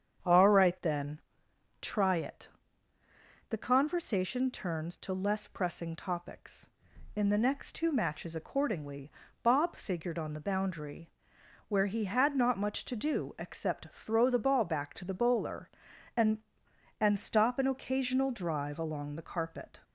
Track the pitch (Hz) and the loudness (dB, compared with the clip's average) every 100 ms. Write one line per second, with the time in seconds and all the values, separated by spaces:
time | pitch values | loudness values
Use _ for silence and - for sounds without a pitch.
0 | _ _ 180 175 202 202 185 - 165 147 | _ _ 4 6 8 8 6 2 -2 -2
1 | 143 147 _ _ _ _ _ _ - - | -4 -8 _ _ _ _ _ _ -6 0
2 | 190 175 151 - - _ _ _ _ _ | 2 2 -2 -10 -18 _ _ _ _ _
3 | _ _ - - _ 214 - 254 294 349 | _ _ -20 -20 _ -6 4 4 4 0
4 | - 190 185 247 262 - 185 160 160 - | 0 0 0 0 -2 -2 -4 -2 -4 -6
5 | - 190 196 208 - - 180 - 165 165 | -6 -2 0 -2 -4 -2 -2 -2 -6 -6
6 | - 175 - - - - - _ _ - | -4 -4 -4 -16 -14 -16 -16 _ _ -18
7 | - 208 202 208 247 277 - - 330 277 | -8 -2 0 2 2 0 -6 -2 0 0
8 | 170 151 165 160 - 269 285 170 143 139 | 0 -2 -6 -6 -2 -2 0 -2 -4 -8
9 | 135 - - _ 233 262 349 - - 175 | -10 -18 -20 _ 2 4 2 -4 -4 -4
10 | 175 165 156 151 196 190 190 165 147 151 | -2 -4 -4 -4 -2 0 -2 -4 -8 -10
11 | 165 _ _ _ - - _ 202 196 220 | -16 _ _ _ -20 -20 _ 0 2 0
12 | 196 220 285 277 240 196 208 - - 226 | 0 2 2 4 2 2 -2 -2 -6 -2
13 | 294 262 139 - 180 - 196 165 - - | 0 0 -2 -8 -10 -4 -2 -2 -8 -14
14 | - 226 247 240 269 269 185 151 147 - | 0 2 4 2 2 2 2 -2 -4 -8
15 | 180 185 240 240 135 90 - - - - | -6 0 2 2 0 -6 -10 -20 -20 -20
16 | - - 220 220 _ _ _ _ _ _ | -6 0 2 0 _ _ _ _ _ _
17 | 208 202 - 220 226 247 269 262 - 262 | 2 2 2 4 4 2 0 -2 -2 -2
18 | 254 254 269 233 170 151 143 147 160 151 | 0 0 0 -2 -2 -2 -2 -4 -4 -4
19 | 143 147 - 180 160 147 - - _ | -4 -8 -6 -4 -4 -8 -12 -16 _